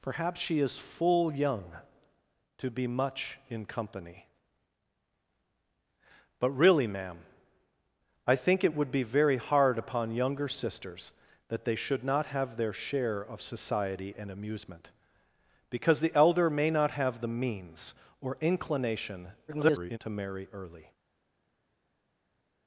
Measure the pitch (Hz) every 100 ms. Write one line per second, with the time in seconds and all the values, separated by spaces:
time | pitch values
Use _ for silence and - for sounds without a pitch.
0 | - 127 170 175 - 156 135 - - -
1 | 170 175 170 143 143 110 90 82 - _
2 | _ _ _ _ _ - 131 117 123 123
3 | 135 - - - - 117 104 - 107 98
4 | 85 87 - _ _ _ _ _ _ _
5 | _ _ _ _ _ _ _ _ _ _
6 | _ - _ _ 127 135 175 165 113 98
7 | 92 85 - _ _ _ _ _ _ _
8 | _ _ - 135 - 185 165 151 139 135
9 | 113 131 151 127 - 147 135 117 - 123
10 | 113 113 131 139 143 - 110 - 95 87
11 | - _ _ _ _ 113 - 110 - 135
12 | 131 143 151 135 131 117 110 101 - 139
13 | 120 104 101 110 - 117 - 110 98 92
14 | 95 101 101 95 107 107 - 85 - _
15 | _ _ _ _ _ _ _ 120 - 139
16 | 160 156 160 170 170 147 156 160 147 143
17 | 131 117 113 117 127 104 90 85 - -
18 | - _ 131 135 156 180 - 143 120 110
19 | - 92 90 - - 151 147 147 87 117
20 | 113 104 98 95 95 101 90 82 - _
21 | _ _ _ _ _ _ _ _ _ _
22 | _ _ _ _ _ _